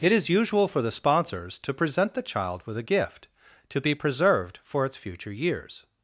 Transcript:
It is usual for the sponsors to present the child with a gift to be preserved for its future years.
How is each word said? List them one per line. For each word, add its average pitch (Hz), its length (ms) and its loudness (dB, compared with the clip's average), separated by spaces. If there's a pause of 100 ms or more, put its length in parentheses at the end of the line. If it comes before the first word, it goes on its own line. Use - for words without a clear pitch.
It 175 100 4
is 214 180 2
usual 202 380 4
for 147 140 0
the 113 100 0
sponsors 98 680 0
to - 160 -4
present 170 400 0
the - 80 -4
child 92 440 -4
with 110 120 -6
a 117 60 -6
gift - 480 -2 (400)
to 151 120 -2
be 147 140 0
preserved 143 680 0
for 139 240 -2
its 135 120 -6
future 95 340 -10
years. 123 540 -6 (200)